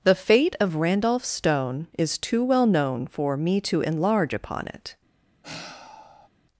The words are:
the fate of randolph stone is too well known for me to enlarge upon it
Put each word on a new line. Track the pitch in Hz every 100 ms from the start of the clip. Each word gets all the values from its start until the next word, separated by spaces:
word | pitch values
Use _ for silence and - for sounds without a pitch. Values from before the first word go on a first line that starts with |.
the | 190
fate | 190 - 226 330 -
of | 196 156
randolph | 165 202 226 247
stone | - - 165 143 131 131 165
is | - 160 -
too | - 233
well | 247 254
known | 240 170 139 123
for | 139 - 143 139
me | 165 196
to | - 165
enlarge | 151 160 185 220 151
upon | 107 - - -
it | - - - _ _ _ _ - - - - - - - - - _ _